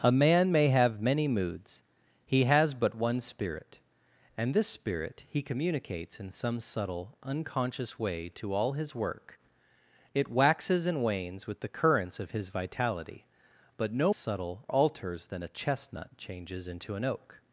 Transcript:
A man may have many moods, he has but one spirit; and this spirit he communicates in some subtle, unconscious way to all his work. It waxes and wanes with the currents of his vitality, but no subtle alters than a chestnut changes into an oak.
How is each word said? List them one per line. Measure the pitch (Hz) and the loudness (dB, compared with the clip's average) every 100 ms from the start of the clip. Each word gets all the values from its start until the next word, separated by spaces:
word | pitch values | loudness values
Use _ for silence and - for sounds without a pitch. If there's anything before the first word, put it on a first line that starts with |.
A | 123 | 6
man | 131 147 175 185 | 6 6 6 6
may | 165 147 | 4 6
have | 131 123 107 | 6 4 4
many | 113 147 151 | 0 2 2
moods, | 110 90 85 - - _ _ _ _ | 2 0 -4 -12 -18 _ _ _ _
he | _ 135 | _ 2
has | 127 147 156 | 6 4 4
but | 127 113 | 2 -2
one | 110 117 123 | 0 -2 -2
spirit; | - - 95 78 - - _ _ _ _ _ | -4 -4 -4 -6 -12 -20 _ _ _ _ _
and | - 117 | -4 0
this | 170 220 | 2 0
spirit | - 110 85 80 - - | -2 -2 -2 -4 -8 -6
he | 147 | -6
communicates | - 123 170 151 - 87 85 - | -4 -4 -2 -2 -4 -8 -8 -10
in | 95 | -10
some | - 120 117 | -4 -2 -2
subtle, | - 113 98 87 98 - | -4 -4 -4 -6 -8 -12
unconscious | 135 143 160 135 127 123 123 - | -6 -6 -4 -4 -4 -4 -8 -4
way | 107 85 85 | -4 -2 -8
to | - 101 | -8 -4
all | 98 120 | 0 0
his | 143 156 | -2 -6
work. | 120 98 - - - _ _ _ _ _ _ _ | -4 -4 -4 -16 -20 _ _ _ _ _ _ _
It | 139 139 | -2 0
waxes | 120 143 160 - 180 170 | 6 6 4 2 0 0
and | 165 | 0
wanes | 117 98 90 95 | 0 0 -4 -8
with | - 104 | -8 -8
the | 107 | -8
currents | - 160 131 92 - | 0 2 4 0 -6
of | 98 | -6
his | 110 98 | -4 -4
vitality, | 95 92 - 120 90 78 - _ _ _ _ _ - | -4 -4 -2 -2 -2 -8 -14 _ _ _ _ _ -4
but | 110 | -2
no | 120 170 | 2 2
subtle | 208 - 101 87 95 - | 0 -2 -2 -4 -6 -2
alters | 131 151 - 92 87 - | 2 2 0 -8 -8 -8
than | 90 | -8
a | 85 | -8
chestnut | - - 135 - 80 82 _ | -4 -4 -4 -6 -10 -12 _
changes | - 92 87 92 90 | -14 -12 -10 -8 -8
into | 87 - 101 | -10 -8 -4
an | |
oak. | 131 107 - - _ | -4 -4 -10 -20 _